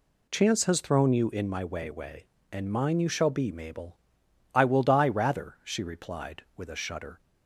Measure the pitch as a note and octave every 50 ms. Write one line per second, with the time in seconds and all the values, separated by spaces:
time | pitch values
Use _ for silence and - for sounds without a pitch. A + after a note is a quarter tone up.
0 | _ _ _ _ _ _ - - G3 G#3+ A3+ - - - F3+ D#3 - - C#3+ C#3
1 | C#3 C3+ B2+ A#2+ A#2 G#2+ - G#2 G#2 G2 F#2+ F#2 F#2+ E2+ F#2 E2+ E2 D#2 D2 E2
2 | D2 C#2 D2+ D#2+ _ _ _ _ _ _ - G2 G2 G2 G#2 A#2 C3+ D3+ D#3+ E3+
3 | E3+ E3 - - E3 D3+ C3+ C#3+ C3+ G#2+ D#2+ E2 D#2+ D#2+ D#2+ - E2+ F2 - _
4 | _ _ _ _ _ _ _ _ _ _ - B2+ C3+ B2 C3 C3+ B2+ C#3 C3+ C#3
5 | D3 C#3 G#2 G#2 A2 C3+ - E2+ C#2+ C#2+ - _ _ - - - G2 E2+ E2+ -
6 | - - F2 D#2+ D2+ C#2+ E2 - _ _ _ - F#2 D#2+ D#2+ - - - E2+ D#2
7 | C#2+ C#2+ D2 _ _ _ _ _ _